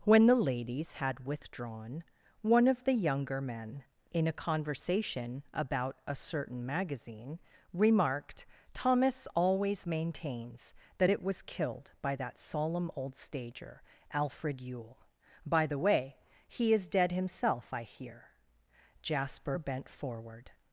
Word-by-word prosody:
When 220 Hz, +1 st, +10 dB
the 245 Hz, +2 st, +10 dB
ladies 130 Hz, -, -1 dB
had 135 Hz, -1 st, -3 dB
withdrawn, 120 Hz, -1 st, -7 dB, 0.4 s
one 235 Hz, +3 st, +7 dB
of 255 Hz, -1 st, +3 dB
the 265 Hz, -, +5 dB
younger 140 Hz, -, +1 dB
men, 120 Hz, 0 st, -7 dB, 0.3 s
in 165 Hz, -2 st, +2 dB
a 160 Hz, -, +1 dB
conversation 150 Hz, -, -2 dB
about 130 Hz, 0 st, -2 dB
a 145 Hz, -, -2 dB
certain 130 Hz, -5 st, -4 dB
magazine, 140 Hz, -, -5 dB, 0.3 s
remarked: 180 Hz, -8 st, +3 dB, 0.3 s
'Thomas 260 Hz, 0 st, +3 dB
always 190 Hz, +3 st, +2 dB
maintains 145 Hz, -8 st, -5 dB, 0.2 s
that 185 Hz, 0 st, +6 dB
it 200 Hz, -, +3 dB
was 195 Hz, -1 st, -3 dB
killed 155 Hz, -4 st, -5 dB
by 140 Hz, 0 st, -1 dB
that 130 Hz, -3 st, -7 dB
solemn 165 Hz, +3 st, -2 dB
old 135 Hz, 0 st, -6 dB
stager, 125 Hz, -4 st, -9 dB, 0.3 s
Alfred 145 Hz, -1 st, -2 dB
Yule. 125 Hz, 0 st, -10 dB, 0.5 s
By 160 Hz, -1 st, +4 dB
the 145 Hz, -2 st, -3 dB
way, 140 Hz, -7 st, +3 dB, 0.3 s
he 230 Hz, -2 st, +2 dB
is 205 Hz, -4 st, +4 dB
dead 180 Hz, +1 st, +4 dB
himself, 180 Hz, -9 st, -1 dB
I 115 Hz, -, -3 dB
hear.' 110 Hz, -, -14 dB, 0.7 s
Jasper 135 Hz, 0 st, -2 dB
bent 135 Hz, -4 st, -5 dB
forward. 115 Hz, -3 st, -10 dB
145 Hz, 125 wpm, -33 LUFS, 130-180 Hz, 0.7 s, When